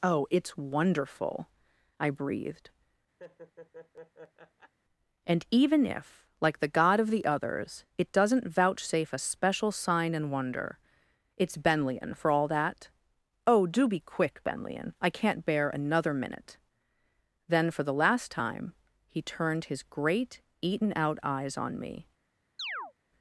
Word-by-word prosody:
"Oh, 165 -6 +3
it's 180 -1 0
wonderful!" 150 0 -1 0.5
I 150 -2 +1
breathed. 140 0 -6 2.5
"And 170 -1 +1
even 280 +2 +6
if, - - -9
like 160 -1 +2
the 150 - +1
God 170 +8 +6
of 220 -1 +2
the 220 -4 +1
others, 145 -1 -2
it 180 - 0
doesn't 230 +6 +4
vouchsafe 165 -4 +1
a 130 - -3
special 195 +7 +1
sign 170 -3 0
and 150 -2 -3
wonder, 130 -2 -4 0.6
it's 180 -3 -1
Benlian, 150 -5 +1
for 155 - +1
all 145 0 +4
that?" 155 +1 -1 0.6
"Oh, 220 -6 +7
do 260 +10 +3
be 190 -7 -1
quick, - - -2
Benlian! - - -7
I 180 -1 +2
can't 180 -4 -1
bear 150 -3 +2
another 155 +2 0
minute!" 130 -2 -7 0.9
Then, 165 0 +3
for 150 -2 -3
the 140 -1 -2
last 225 - +3
time, - - -4 0.3
he 160 - -6
turned 160 0 -3
his 140 -2 -6
great 170 - -1 0.2
eaten 200 +3 0
out 155 -1 +1
eyes 135 -1 -3
on - - -4
me. - - -11
165 Hz, 130 wpm, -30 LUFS, 145-185 Hz, 2.5 s, Oh